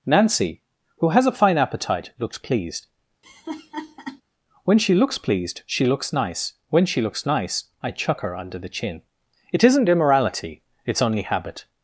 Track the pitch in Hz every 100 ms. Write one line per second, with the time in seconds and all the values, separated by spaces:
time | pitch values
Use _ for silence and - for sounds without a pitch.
0 | - 160 220 - 90 82 _ _ _ _
1 | 165 196 262 - 202 165 127 - - 90
2 | - _ 113 - - 120 82 - _ _
3 | _ _ _ - - 311 - 302 - -
4 | - - _ _ _ _ - 214 208 185
5 | 277 - - 98 87 - - - 127 135
6 | - 143 104 82 - _ _ 160 185 135
7 | 110 - 143 143 90 - - _ 120 -
8 | - - 95 90 92 92 92 - 104 82
9 | _ _ _ _ _ - 247 277 196 175
10 | 147 135 110 - 82 80 _ _ - 117
11 | 117 110 - 98 90 - - _